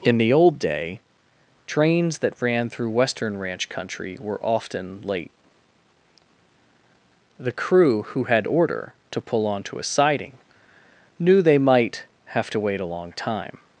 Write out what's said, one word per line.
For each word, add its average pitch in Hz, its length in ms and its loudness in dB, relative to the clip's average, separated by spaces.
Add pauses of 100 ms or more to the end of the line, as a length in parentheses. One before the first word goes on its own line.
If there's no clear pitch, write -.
In 117 140 4
the 113 160 4
old 160 240 6
day, 82 420 -4 (680)
trains 165 520 0
that 113 200 -2
ran 120 300 0
through 117 200 -6
western 110 480 -2
ranch 92 320 -6
country 92 500 -10
were 107 240 -6
often 98 600 -4
late. 92 280 -6 (2000)
The 127 120 -4
crew 143 580 2
who 131 140 -4
had 113 240 2
order 131 460 -2 (180)
to 117 100 -6
pull 110 240 -2
onto 104 320 -6
a - 60 -10
siding 143 500 0 (840)
knew 185 220 6
they 156 180 6
might 127 440 4 (300)
have 113 180 -2
to 113 80 -2
wait 101 200 -2
a 95 60 -6
long 87 300 -10
time. - 420 -8 (240)